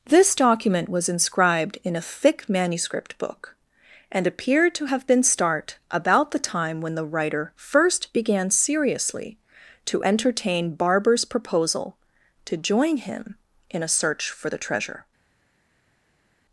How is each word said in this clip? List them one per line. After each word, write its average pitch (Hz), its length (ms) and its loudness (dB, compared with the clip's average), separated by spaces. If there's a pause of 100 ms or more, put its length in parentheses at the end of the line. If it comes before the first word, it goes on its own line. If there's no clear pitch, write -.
This 370 300 6
document 226 540 2
was 175 180 -2
inscribed 170 760 2
in 175 120 -2
a 165 60 -4
thick - 480 0
manuscript 180 680 -2
book, - 380 -10 (560)
and 180 160 0
appeared 302 480 2
to 302 120 -6
have 262 200 -4
been 254 180 4
start 165 540 0 (140)
about 190 400 2
the 311 80 -4
time 160 420 -4
when 160 140 -6
the 160 100 -4
writer 151 500 -4
first - 560 0
began 202 380 0
seriously - 880 -2 (480)
to - 180 -2
entertain 190 760 0
Barber's 202 480 2
proposal - 760 -4 (480)
to 180 100 -4
join 254 420 0
him - 380 -10 (340)
in 170 120 -4
a 160 60 -4
search - 420 -2
for - 180 -10
the - 120 -6
treasure. - 480 -8 (1500)